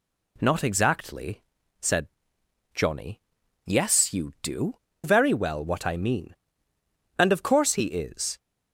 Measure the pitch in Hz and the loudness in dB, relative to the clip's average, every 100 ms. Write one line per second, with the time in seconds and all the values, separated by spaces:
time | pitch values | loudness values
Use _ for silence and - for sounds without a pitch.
0 | _ _ _ - 120 160 135 101 110 165 | _ _ _ -2 0 2 0 2 2 2
1 | - 69 69 107 _ _ _ _ - 87 | -6 -10 -10 -10 _ _ _ _ -2 -2
2 | 76 _ _ _ _ _ _ - 85 73 | -2 _ _ _ _ _ _ -4 -2 -2
3 | 52 104 _ _ _ _ - 104 202 - | -12 -14 _ _ _ _ -2 0 2 0
4 | - 95 73 - - 67 160 - _ _ | 2 -2 -6 -6 -8 -2 -4 -4 _ _
5 | 156 208 285 151 87 76 78 87 87 85 | 2 4 4 2 0 -2 -4 -2 -2 -2
6 | 104 117 - - _ _ _ _ _ _ | -2 -2 -6 -20 _ _ _ _ _ _
7 | _ - 185 190 - 277 285 - 101 87 | _ 0 2 2 4 4 4 0 -2 -2
8 | 67 - - - _ _ _ | -6 -6 -8 -8 _ _ _